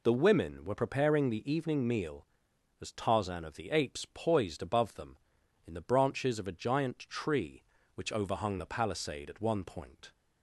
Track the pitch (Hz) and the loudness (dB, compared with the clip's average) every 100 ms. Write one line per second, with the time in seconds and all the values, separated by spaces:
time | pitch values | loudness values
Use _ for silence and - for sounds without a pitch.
0 | 120 120 180 185 80 69 98 101 113 135 | 4 6 6 6 2 -4 -8 -4 -2 2
1 | 151 151 135 107 - 160 160 147 120 117 | 4 4 2 0 -2 -2 0 0 2 0
2 | 82 71 _ _ _ _ _ _ - - | -2 -8 _ _ _ _ _ _ -14 -4
3 | - 113 90 87 80 - 87 156 135 - | 4 4 2 -6 -8 -12 -2 0 0 -6
4 | - - - 165 95 82 90 117 113 - | -12 -4 2 2 2 -4 0 2 2 -4
5 | 71 69 _ _ _ _ - 85 - 127 | -14 -16 _ _ _ _ -12 -12 2 4
6 | 135 135 131 107 98 85 120 135 131 - | 4 2 -2 -2 -6 -4 0 0 0 -4
7 | - - - 143 80 67 _ _ _ - | -12 -6 0 0 -2 -10 _ _ _ -10
8 | - 107 95 95 104 95 85 - 110 85 | -4 -2 -2 0 -2 -2 -6 -2 -2 -2
9 | - 73 71 - 110 104 90 - 64 - | -6 -8 -10 -4 -2 -2 -4 -12 -14 -18
10 | - _ _ _ | -20 _ _ _